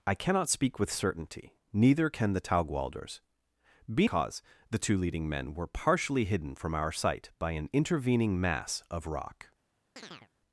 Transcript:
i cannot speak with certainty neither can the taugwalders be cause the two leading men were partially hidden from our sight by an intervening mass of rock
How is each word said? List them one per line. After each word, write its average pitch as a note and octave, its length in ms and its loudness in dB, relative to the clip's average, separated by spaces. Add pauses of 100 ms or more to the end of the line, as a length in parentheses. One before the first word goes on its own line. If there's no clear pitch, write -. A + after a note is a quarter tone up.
i G2 80 2
cannot F#3 340 0
speak - 300 0
with G#2 120 0
certainty - 600 -4 (180)
neither C#3 380 6
can G#2 240 0
the F#2 80 0
taugwalders C#2+ 760 -2 (760)
be E3 140 4
cause D2 380 0 (260)
the A2 80 -2
two G2+ 220 2
leading E2 280 0
men D2 280 -4
were E2 120 -6
partially C#3+ 580 0
hidden D#2 300 -2
from D#2+ 200 -4
our D#2 160 0
sight - 480 -4
by E2 140 -2
an D#2 200 -4
intervening B2 640 2
mass F2 520 -2
of E2 160 -6
rock - 420 -8 (1040)